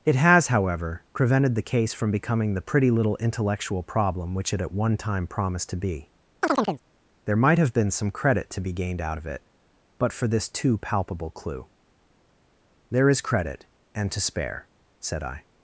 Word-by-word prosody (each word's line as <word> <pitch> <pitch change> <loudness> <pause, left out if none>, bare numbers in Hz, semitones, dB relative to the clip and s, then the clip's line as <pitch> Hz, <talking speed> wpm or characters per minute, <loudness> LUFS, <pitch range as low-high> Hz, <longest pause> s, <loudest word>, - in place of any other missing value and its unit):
It 155 -1 +4
has, 170 +3 +8
however, 85 -7 -1
prevented 135 0 +4
the 110 - 0
case 115 +1 0
from 110 - -2
becoming 105 0 0
the 95 - -3
pretty 130 +4 +3
little 115 -3 +2
intellectual 105 -5 -2
problem 90 -3 -2
which 95 +2 -2
it 100 - -1
at 90 - -5
one 110 +3 +1
time 100 -5 -3
promised 90 -2 -3
to 90 - -5
be. 90 -6 -6 1.1
There 105 - 0
might 140 +9 +6
have 155 -8 +4
been 110 -4 +2
some 105 +2 -1
credit - - +1
to - - -6
be 95 0 -5
gained 90 -1 -4
out 80 -1 -4
of 80 0 -11
it, - - -9 0.5
but - - +1
for 120 - -2
this 110 -5 0
too 125 -7 +1
palpable 95 -7 -4
clue." 65 -5 -10 1.2
"There 130 +4 +5
is 140 - +4
credit, - - -3 0.3
and 105 -2 -3
to 105 - -4
spare," 95 - -3 0.3
said - - -5
I. - - -9
105 Hz, 180 wpm, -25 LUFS, 90-115 Hz, 1.2 s, has